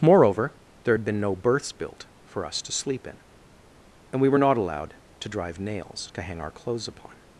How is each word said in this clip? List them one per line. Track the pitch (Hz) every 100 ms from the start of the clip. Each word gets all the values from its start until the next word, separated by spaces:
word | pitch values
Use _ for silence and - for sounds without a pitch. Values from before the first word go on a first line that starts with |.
Moreover, | 156 190 113 98 123 - - -
there | -
had | 110
been | 107 104
no | 101 92
berths | 120 139 -
built | - 80 - - -
for | - - 78
us | -
to | -
sleep | - 143 131 -
in, | - - - - - - - - - -
and | 131
we | 135
were | 143
not | 139 120
allowed | 90 76 76 - - -
to | 107
drive | 104 87 85
nails | 98 104 - - -
to | -
hang | 92 85
our | 78
clothes | - - 117 -
upon. | - - - -